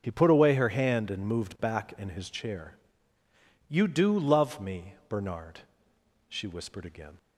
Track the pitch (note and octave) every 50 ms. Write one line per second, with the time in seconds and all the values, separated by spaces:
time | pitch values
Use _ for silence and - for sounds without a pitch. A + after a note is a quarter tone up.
0 | - A#2+ - - E3+ E3+ D#3+ D3 D3+ D3 C#3 C3 B2+ A2 G2 C3+ C3 B2+ B2 A#2
1 | A2 G2 G2 F#2+ G2 G#2 A2+ A#2 G#2+ F#2 - _ - A2+ A2+ G#2+ G2+ - - -
2 | G#2 F#2+ E2+ G2 F2+ - - - - A#2 G#2 F2 D#2 D2 - _ _ _ _ _
3 | _ _ _ _ _ _ _ _ _ _ _ _ _ _ D3 E3+ G#3+ F#3+ C#3+ D3+
4 | F#3+ G#3 G#3 G3+ D3+ C#3+ D3 D3+ D3+ C#3 - - G2 F#2+ F#2+ F2+ F2 F#2+ - -
5 | _ _ A2 G#2 G2 F#2+ F2 E2 D#2+ E2 E2 - - _ _ _ _ _ _ _
6 | _ _ _ _ _ _ - - - G2+ E2+ F2 - - - G2+ E2+ E2+ D#2+ E2
7 | D#2 D2 D#2 - _ _ _